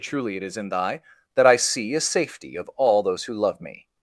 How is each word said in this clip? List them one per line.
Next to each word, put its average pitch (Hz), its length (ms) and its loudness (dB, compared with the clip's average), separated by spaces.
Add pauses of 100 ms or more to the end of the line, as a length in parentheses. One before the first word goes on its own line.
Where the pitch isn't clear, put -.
Truly 120 340 -6
it 95 80 -8
is 95 140 -10
in 101 140 -8
thy 95 320 -4 (340)
that 131 100 6
I 123 120 10
see 117 360 -4
a 156 60 0
safety 104 580 -4
of 87 200 -10
all 107 260 4
those 92 220 -2
who 120 100 -10
love 104 260 -2
me - 280 -18 (140)